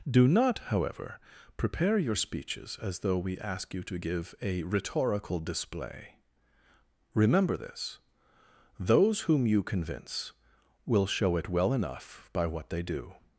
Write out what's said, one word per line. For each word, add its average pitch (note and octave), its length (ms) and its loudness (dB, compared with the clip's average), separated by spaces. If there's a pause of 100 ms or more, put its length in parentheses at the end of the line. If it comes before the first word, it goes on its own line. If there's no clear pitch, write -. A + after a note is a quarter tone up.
Do B2 180 8
not, A#3 320 4
however, D2 600 -4 (380)
prepare F#3 400 0
your C3 180 0
speeches - 680 -6
as F#2+ 180 -6
though F#2+ 180 0
we F#2 200 -2
ask - 360 -8
you F2+ 100 -4
to F2+ 160 -6
give E2+ 420 -4
a F#2 240 -2
rhetorical G#2 760 -2
display: - 760 -8 (960)
remember A2+ 420 4
this - 420 -12 (800)
those D3 440 4
whom C#3+ 240 2
you G#2+ 160 4
convince - 680 -6 (540)
will G2+ 200 4
show F#2 300 2
it E2 140 -2
well F2+ 240 2
enough - 580 -6
by F2 140 0
what D#2+ 240 -6
they E2+ 120 -2
do. D#2+ 320 -6 (240)